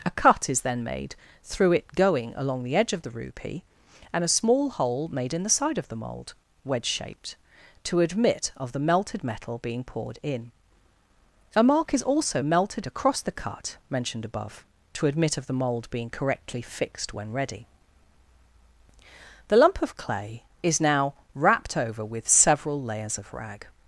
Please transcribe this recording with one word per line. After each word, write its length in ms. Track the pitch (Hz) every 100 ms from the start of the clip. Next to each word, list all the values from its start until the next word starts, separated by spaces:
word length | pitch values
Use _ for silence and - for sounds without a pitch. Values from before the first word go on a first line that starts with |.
A 60 | -
cut 380 | - 277 226 -
is 120 | 131
then 220 | 127 123
made 320 | 117 67 139 - - _
through 300 | - - 190
it 220 | 175 -
going 380 | - 190 147 117
along 280 | - 139 127
the 120 | 123
edge 180 | 160 233
of 100 | 180
the 80 | 123
rupee 520 | 113 127 - - 175 _ _ _ - -
and 100 | 170
a 160 | 170 -
small 300 | 226 262 285
hole 380 | - 127 123 160
made 220 | 139 127
in 100 | 165
the: 140 | 202 -
side 200 | 294 240
of 120 | -
the 60 |
mould, 380 | 113 117 120 123 - _ _
wedge 220 | 131 127 -
shaped, 480 | - - - - - _ - - _
to 160 | - 175
admit 520 | 165 185 233 - - -
of 140 | 127
the 80 | -
melted 440 | 151 180 208 196
metal 360 | 127 107 - 117
being 240 | 120 120
poured 340 | 131 117 117 -
in. 300 | 147 127 117 _ _ _ _ _ _ _ _ _ _
A 60 | 214
mark 320 | 247 294 320
is 80 | 269
also 400 | - 294 - 135
melted 440 | 143 170 196 - 151
across 360 | - - -
the 100 | -
cut 460 | - - - - - _
mentioned 340 | 135 120 117
above 400 | 110 107 104 - _ _ _
to 160 | - 147
admit 280 | 147 156 -
of 120 | 131
the 120 | 131
mould 300 | 127 120 -
being 200 | 123 117
correctly 520 | - 139 - - 120
fixed 500 | - - - - -
when 200 | 110 107
ready. 340 | 123 135 101 117 _ _ _ _ _ _ _ _ _ _ _ - _ - - - - -
The 80 | 214
lump 260 | 226 -
of 140 | 294 -
clay 480 | - 104 104 113 _ _
is 180 | 175 160
now; 360 | 151 147 139 - _
wrapped 420 | 135 170 226 - 165
over 280 | 117 110
with 240 | 107 113 -
several 520 | - 180 147 151 147
layers 380 | 123 107 107 -
of 160 | 98
rag. 320 | 123 110 101 - _